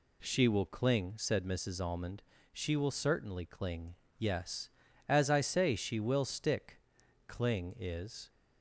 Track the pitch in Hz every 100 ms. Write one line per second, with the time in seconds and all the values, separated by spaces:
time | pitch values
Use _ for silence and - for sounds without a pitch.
0 | _ _ - - 123 104 95 - 123 117
1 | 90 110 - 104 90 92 - 92 90 87
2 | 90 101 _ - _ - - 151 143 -
3 | 139 165 110 90 85 - 95 82 85 85
4 | _ _ 107 87 87 - - _ _ -
5 | - 143 139 147 139 175 185 107 - 110
6 | 107 139 131 - 156 131 - - _ _
7 | _ _ - - 120 107 87 - 95 85
8 | 104 - - _ _ _